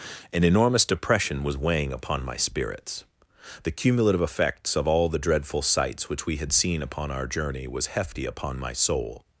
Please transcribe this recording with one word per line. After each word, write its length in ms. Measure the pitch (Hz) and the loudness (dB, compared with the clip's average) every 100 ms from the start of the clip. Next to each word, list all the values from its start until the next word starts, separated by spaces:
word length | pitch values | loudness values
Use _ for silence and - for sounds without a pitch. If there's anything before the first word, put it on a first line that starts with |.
| - - - | -14 -16 -4
An 100 | 87 | 4
enormous 420 | 87 98 123 123 | 6 6 6 4
depression 580 | - 92 - 110 - 69 | 2 0 2 2 2 -2
was 140 | 71 67 | -2 0
weighing 340 | 78 80 69 | 0 2 0
upon 340 | 64 - 71 | -4 -4 -4
my 120 | 65 60 | -4 -4
spirits. 680 | - - 58 50 - - - _ _ _ - - | -2 -2 -4 -6 -12 -14 -16 _ _ _ -18 -6
The 80 | 82 | -6
cumulative 500 | - 127 120 107 90 | 0 2 4 4 4
effects 540 | 82 - 78 - - | 2 2 0 0 -2
of 120 | - 73 | 0 2
all 220 | 80 85 | 4 2
the 100 | 78 | 0
dreadful 420 | 82 78 71 73 | 2 0 0 -2
sights 480 | - - 65 - - | 0 0 0 -4 -6
which 160 | 73 | -4
we 120 | - 73 | -4 -4
had 160 | 76 | 0
seen 280 | - 90 82 | 2 2 -2
upon 300 | 67 - 73 | -4 -6 -6
our 160 | 67 65 | -6 -4
journey 400 | 80 73 65 64 | -4 -4 -6 -8
was 200 | 64 - | -6 -4
hefty 380 | - 101 - | -4 -4 -6
upon 340 | 64 - 71 65 | -6 -6 -6 -6
my 140 | 64 | -6
soul. 520 | 60 - 71 57 - _ _ | -2 0 0 -2 -10 _ _